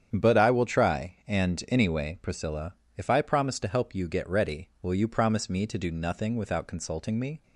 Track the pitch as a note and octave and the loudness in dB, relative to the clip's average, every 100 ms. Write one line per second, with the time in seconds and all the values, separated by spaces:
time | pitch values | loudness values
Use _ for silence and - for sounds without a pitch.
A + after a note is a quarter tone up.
0 | _ G2+ A2 A2+ A2+ B2 A#2+ - G#2+ D2 | _ 2 4 6 6 4 2 4 4 2
1 | D#2+ - - G2+ F#2 E2+ - B2+ G2 D#2+ | -6 -14 -2 0 2 0 0 2 2 2
2 | D2 E2+ - E2+ - D#2 D#2+ - _ - | -2 -6 -8 -6 -6 -6 -8 -12 _ -10
3 | G2 B2+ D3+ D3 C3+ - A2 B2 A#2+ F#2+ | 0 0 2 0 0 -4 -2 -2 -2 -4
4 | F2 F2+ D#2+ G2 E2+ D2+ D#2+ _ F2+ F#2 | -2 -4 0 0 0 -4 -12 _ -2 0
5 | A2 - A2+ G#2+ - F#2 G#2+ G2+ F#2 E2 | 0 2 2 0 -2 -2 -2 -4 -4 -2
6 | E2+ F2 G#2+ A#2+ G2 E2+ - F2 - E2 | -4 -4 -4 -4 -2 -4 -4 -10 -6 -6
7 | - A2 C3+ D#3 _ | -4 -4 -4 -10 _